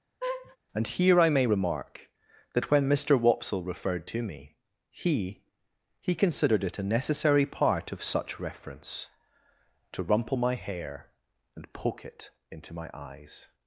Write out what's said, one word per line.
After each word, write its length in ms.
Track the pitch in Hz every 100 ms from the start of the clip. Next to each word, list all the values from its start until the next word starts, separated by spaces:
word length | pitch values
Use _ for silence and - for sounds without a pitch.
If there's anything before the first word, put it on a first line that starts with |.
| _ _ 508 523 - _ _
And 140 | 107 113
here 340 | - 180 175
I 100 | 165
may 160 | 147
remark 680 | 123 101 92 76 - - - _ _ _ _
that 160 | 123 -
when 200 | 147 139
Mister 260 | 143 - 131
Wopsle 480 | 117 - - 95
referred 460 | 87 90 98 90 85
to 160 | 117
me, 320 | 113 73 65 _ _ _ _
he 540 | - 180 135 92 - _ _ _ _ _ _
he 140 | -
considered 480 | 175 185 - 135 107
it 160 | 92 -
a 40 |
necessary 640 | 98 113 - 147 151 143
part 460 | 139 - 139 87 -
of 120 | 92
such 360 | - 90 - -
reference 680 | 87 - - 69 - - - _ _ _ _ _ _ _ _
to 120 | -
rumple 340 | 87 107 117
my 200 | 127 123
hair 560 | 123 - 90 73 71 - _ _ _ _
and 180 | - -
poke 320 | - 117 -
it 260 | - - - _ _
into 220 | 80 -
my 160 | 85 82
eyes. 560 | 69 69 69 73 - - _